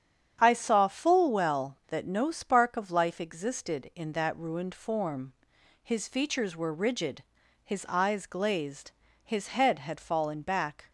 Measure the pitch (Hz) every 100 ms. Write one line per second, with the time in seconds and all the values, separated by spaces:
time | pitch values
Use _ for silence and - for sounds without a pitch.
0 | _ _ _ - 233 233 - 208 196 -
1 | 320 370 330 208 170 143 135 - _ 160
2 | - 196 294 220 - 247 240 - 196 175
3 | 170 - 165 165 208 254 - 147 - -
4 | 156 156 160 - 165 165 185 - - 220
5 | 180 139 135 _ _ _ _ _ - 226
6 | - 254 302 - 202 165 165 156 214 247
7 | 156 107 _ _ _ _ _ 196 - 180
8 | 196 208 - 180 214 185 143 139 - _
9 | _ _ _ 220 - 233 262 160 139 151
10 | - 165 151 151 147 190 151 - -